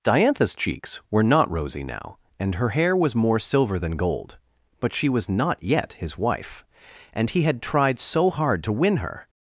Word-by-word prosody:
Diantha's - - +3
cheeks - - -3
were 110 +1 +4
not 145 - +4
rosy 70 -4 -5
now, 65 -3 -11 0.2
and 95 -1 -2
her 120 +7 0
hair 170 +7 +2
was 165 -6 +2
more 115 -1 +2
silver 110 -2 +1
than 80 -2 -4
gold, 90 +1 -4 0.4
but - - -2
she 150 - +1
was 125 -6 0
not 95 - 0
yet - - -1
his - - -9
wife. - - -4 0.5
And 115 +1 -1
he 175 - +1
had 150 -6 0
tried 135 -4 +1
so 180 +3 +3
hard 150 - -1
to 110 - -2
win 185 - +2
her! - - -8
115 Hz, 190 wpm, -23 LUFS, 95-155 Hz, 0.5 s, were